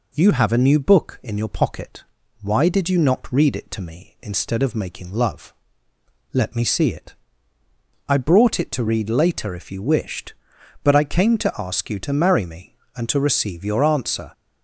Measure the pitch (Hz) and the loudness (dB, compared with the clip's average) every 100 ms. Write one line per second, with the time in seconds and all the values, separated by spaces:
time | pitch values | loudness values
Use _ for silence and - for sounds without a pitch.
0 | _ - 190 131 107 117 131 147 139 196 | _ 2 2 4 2 4 4 4 6 4
1 | - - - 104 110 - 139 - - - | 4 -16 -8 -6 -4 -2 -2 -2 -12 -14
2 | _ _ _ _ 101 110 170 196 180 180 | _ _ _ _ -2 2 2 0 0 2
3 | 143 127 - 131 151 95 - - 87 82 | 2 0 -2 2 2 0 -10 -10 -10 -12
4 | 92 _ - 98 - 117 131 110 95 - | -20 _ -8 -8 -4 -2 -2 -2 -6 -10
5 | 87 104 117 71 - _ _ _ _ _ | -8 -2 -2 -4 -20 _ _ _ _ _
6 | _ _ _ 131 110 117 120 - 147 78 | _ _ _ -2 -2 -2 -2 0 -2 -2
7 | - - _ _ _ _ _ _ _ _ | -14 -20 _ _ _ _ _ _ _ _
8 | - 139 127 185 240 - - - 113 113 | -2 -2 4 4 4 0 -4 -4 0 0
9 | 104 120 175 - 104 87 - 95 110 151 | 0 0 0 0 -8 -8 -10 -6 -2 -2
10 | - - - - _ _ - - 147 143 | -2 -12 -12 -20 _ _ -20 -2 2 2
11 | 151 - 214 226 196 - 92 - - 101 | 2 2 4 2 0 -4 -6 -6 -6 -6
12 | - 143 175 156 87 80 - _ _ - | -2 0 2 2 -2 -10 -16 _ _ -8
13 | 117 143 143 - 107 85 101 107 151 151 | -2 0 0 0 -4 -6 -4 0 2 0
14 | - - 76 _ _ _ | -4 -8 -10 _ _ _